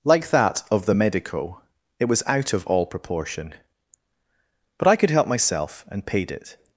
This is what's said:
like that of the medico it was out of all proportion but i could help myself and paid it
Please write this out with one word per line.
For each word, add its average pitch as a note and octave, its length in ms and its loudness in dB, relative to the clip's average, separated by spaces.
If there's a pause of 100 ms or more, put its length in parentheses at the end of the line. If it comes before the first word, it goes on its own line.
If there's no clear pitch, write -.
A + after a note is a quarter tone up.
like D#3+ 260 4
that A#2 420 2
of G2 140 2
the G#2 100 2
medico F#2 680 -2 (360)
it B2 60 0
was A#2 220 0
out C#3 260 0
of F#2+ 140 -4
all F2 200 0
proportion D#2+ 680 -8 (1200)
but D#3 80 2
i G3 80 6
could G3+ 160 2
help D3+ 160 2
myself F2+ 640 -2
and - 180 -8
paid F#2+ 240 -2
it - 260 -12 (200)